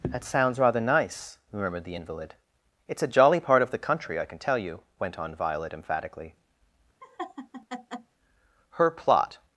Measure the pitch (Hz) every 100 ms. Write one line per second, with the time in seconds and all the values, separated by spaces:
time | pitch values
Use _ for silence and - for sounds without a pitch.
0 | - 123 - 143 127 123 127 117 113 156
1 | 101 - - - _ 104 98 87 87 85
2 | 82 80 78 - _ _ _ _ - -
3 | 143 131 139 175 - 127 123 110 - 156
4 | - 82 80 80 - 127 92 82 _ _
5 | 95 85 80 80 82 78 80 78 - 78
6 | - - 80 _ _ _ _ _ _ _
7 | 539 - 359 - - 262 _ 247 _ 240
8 | _ _ _ _ _ _ _ - 165 -
9 | - 101 - - _